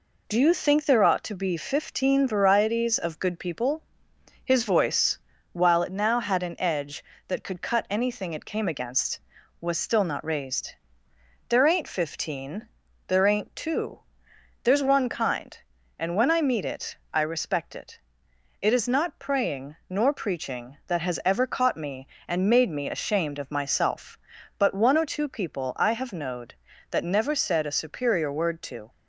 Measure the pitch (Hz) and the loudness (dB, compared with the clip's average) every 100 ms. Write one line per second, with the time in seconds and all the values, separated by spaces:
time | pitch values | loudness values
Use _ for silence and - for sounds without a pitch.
0 | _ _ _ 220 294 349 - 294 294 240 | _ _ _ 2 4 4 4 2 4 6
1 | 180 143 - 190 190 170 - 285 - - | 6 4 -2 -4 -2 -2 -2 -2 -2 -2
2 | 269 269 269 208 196 202 214 233 233 - | 2 4 2 4 6 6 4 0 0 -2
3 | 170 160 185 170 175 165 247 311 _ _ | -4 -2 -4 -2 -6 -2 -2 -2 _ _
4 | _ _ - - - 254 220 175 123 - | _ _ -20 -16 0 0 4 2 4 0
5 | - - _ _ _ 170 175 170 175 190 | -2 -4 _ _ _ 2 4 4 0 -2
6 | 214 240 208 185 175 170 180 151 143 - | 0 0 0 -2 -2 -2 0 0 -4 -12
7 | _ - - 185 - 180 - 233 - 208 | _ -20 -6 -6 -4 -8 -2 -2 0 -2
8 | 247 - 175 156 - 214 202 151 123 - | -2 -4 -6 -6 -6 -4 -2 -4 -4 -4
9 | - - _ - _ _ 170 165 - 226 | -6 -8 _ -20 _ _ -4 -4 0 2
10 | 180 147 156 151 135 - - - _ _ | 2 -2 -4 -4 -4 -8 -8 -18 _ _
11 | _ _ _ _ _ 240 294 359 - - | _ _ _ _ _ 4 4 2 -2 -4
12 | 160 - - 139 135 185 - _ _ _ | -4 -4 -6 -6 -6 -8 -10 _ _ _
13 | - 185 196 208 - - 311 302 147 - | -2 2 4 2 -4 -8 -4 -2 -4 -8
14 | _ _ _ - _ _ - 285 269 269 | _ _ _ -20 _ _ 2 4 4 2
15 | 254 - 214 123 - - _ _ _ - | 2 0 0 0 -6 -20 _ _ _ -6
16 | 170 175 262 330 285 233 143 - - - | -2 2 2 2 0 0 -2 -6 -10 -14
17 | _ 156 156 165 - 180 - - - - | _ -2 -2 -4 -2 -4 -4 -14 -14 -20
18 | _ _ _ _ _ _ 208 240 240 262 | _ _ _ _ _ _ 0 0 0 0
19 | 339 _ - 277 208 135 139 156 _ 185 | -2 _ -4 -2 0 -4 -8 -14 _ 0
20 | 247 294 208 175 - 123 120 143 - 175 | 0 0 -4 -4 -4 -8 -10 -18 -2 -2
21 | 170 165 185 196 254 - 254 - 147 131 | 0 0 0 0 0 2 0 0 -6 -8
22 | 135 - - 180 196 240 240 147 143 - | -14 -20 -4 0 4 4 4 0 -4 -6
23 | - 208 156 143 139 147 139 - 147 - | -2 0 0 -4 -6 -4 -2 0 0 0
24 | - - _ - - _ 202 196 233 302 | -10 -20 _ -20 -20 _ 0 4 4 4
25 | 320 - 294 - 165 139 131 - 190 226 | 0 -2 -4 -4 -4 -2 -4 0 0 0
26 | 247 175 139 123 120 - _ - _ 170 | -4 -4 -4 -6 -10 -18 _ -20 _ -4
27 | 175 196 233 302 - 165 151 - 156 - | 0 0 0 -4 0 0 0 -4 -8 -4
28 | 247 185 147 147 170 165 - 120 107 _ | 0 0 0 0 -2 -4 -10 -12 -12 _